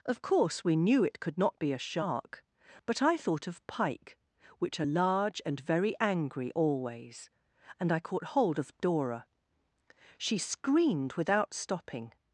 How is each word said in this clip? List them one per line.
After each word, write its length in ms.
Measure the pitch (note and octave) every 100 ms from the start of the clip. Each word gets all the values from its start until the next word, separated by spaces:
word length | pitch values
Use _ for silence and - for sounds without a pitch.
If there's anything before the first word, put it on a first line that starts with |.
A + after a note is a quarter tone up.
Of 160 | - B3
course 420 | - F#4 F3+ -
we 120 | F3+
knew 280 | D#3+ F3+ C4+
it 160 | G3 -
could 180 | - D3+
not 220 | F#3+ _
be 140 | D3
a 40 | C3
shark, 680 | - E3+ G3 B2 - - _ _ - -
but 160 | - A3+
I 160 | C#4+ E4+
thought 300 | - D#3 -
of 180 | E3+ -
pike, 500 | - F#3 - - - _ _ - -
which 200 | E3+ -
are 60 |
large 580 | D3+ D#3 F#3 F#3+ G#3 - -
and 140 | C#3
very 360 | - E3 G#3 -
angry 520 | G#3+ F3+ C#3+ - B2
always, 760 | - D#3 C#3 B2+ A#2 A#2+ A#2 - _ _ _ - -
and 120 | F3
I 80 | E3
caught 360 | - F#3 E3 C#4+
hold 240 | G#3+ D#3
of 120 | C3+ _
Dora. 440 | F3+ E3 C3 A#2 - _ _ _ _ _ _ - - _
She 200 | - G#3
screamed 760 | - - - D4+ E4+ D#3 C3+
without 400 | - E3 G3+ -
stopping. 600 | - - F3+ - B2+ A2+ _ _